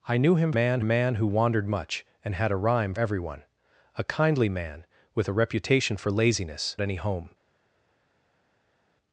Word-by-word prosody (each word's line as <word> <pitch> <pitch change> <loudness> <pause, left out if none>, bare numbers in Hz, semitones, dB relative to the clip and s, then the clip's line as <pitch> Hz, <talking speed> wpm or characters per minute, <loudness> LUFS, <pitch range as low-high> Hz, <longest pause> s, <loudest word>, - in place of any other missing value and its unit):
I 120 - +1
knew 155 +9 +5
him 165 -1 +2
man 120 +1 +2
a 110 0 -1
man 120 +1 +2
who 110 +1 0
wandered 110 0 +1
much 100 -7 -4 0.2
and 105 - -4
had 110 0 0
a - - +1
rhyme 110 -1 +1
everyone 90 -10 -3 0.5
a - - -2
kindly 155 -8 +2
man 85 -3 -7 0.3
with - - -1
a 100 - -2
reputation 115 +1 +2
for 100 +4 -3
laziness 100 -8 0
any 100 -1 -2
home. 95 -2 -5
110 Hz, 160 wpm, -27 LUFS, 95-120 Hz, 0.5 s, knew